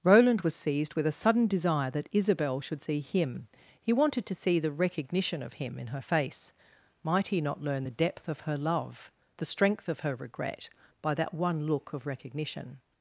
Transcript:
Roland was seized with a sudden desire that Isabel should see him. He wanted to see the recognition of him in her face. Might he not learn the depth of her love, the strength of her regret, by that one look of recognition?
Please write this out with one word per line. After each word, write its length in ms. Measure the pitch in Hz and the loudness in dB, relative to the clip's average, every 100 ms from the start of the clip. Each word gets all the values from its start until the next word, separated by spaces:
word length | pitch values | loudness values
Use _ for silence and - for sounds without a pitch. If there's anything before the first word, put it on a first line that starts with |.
Roland 380 | 180 208 247 226 | 10 10 8 4
was 140 | 170 | 0
seized 400 | - - 143 151 | 0 0 0 0
with 100 | - | 0
a 60 | 147 | 0
sudden 340 | - 220 226 | 2 2 4
desire 460 | 226 190 170 151 131 | 2 2 2 2 2
that 180 | 147 - | -2 0
Isabel 480 | 208 196 170 143 131 | 0 2 2 0 -2
should 220 | - 147 | -4 -8
see 200 | - 147 | -4 -4
him. 480 | 139 190 147 127 123 _ - _ | 0 0 0 -4 -12 _ -20 _
He 100 | - | 0
wanted 320 | 233 302 254 - | 2 2 0 -4
to 80 | |
see 240 | 190 190 175 | -4 0 2
the 140 | 156 | 0
recognition 720 | 143 180 - 135 180 185 156 | 0 -2 -2 -4 -2 -2 -6
of 120 | 127 | -8
him 240 | - 131 127 | -8 -8 -6
in 100 | 120 | -8
her 120 | 135 | -8
face. 540 | - 160 135 - - _ _ _ _ _ | 0 0 0 -6 -12 _ _ _ _ _
Might 240 | 160 180 190 | -2 0 0
he 140 | 185 | -2
not 200 | 147 143 | -2 -4
learn 220 | 147 135 | -4 -4
the 100 | 131 | -6
depth 380 | 117 170 - - | 0 -2 -2 -10
of 120 | 151 | -8
her 160 | - 143 | -4 -4
love, 540 | 151 165 123 123 - _ _ - | -2 -2 -4 -12 -20 _ _ -8
the 80 | |
strength 440 | 165 - 202 214 - | -6 2 2 2 -6
of 120 | 156 | -4
her 140 | 151 | -4
regret, 540 | 127 127 - 139 - - _ - _ | -6 -10 -6 -6 -6 -16 _ -20 _
by 140 | 156 | -4
that 180 | 143 - | -2 -2
one 320 | 156 175 160 | -2 -2 -2
look 280 | 151 147 - | -2 -2 -2
of 120 | 143 | -8
recognition? 760 | 143 135 120 135 151 - 123 135 _ _ | -8 -10 -10 -8 -8 -8 -12 -16 _ _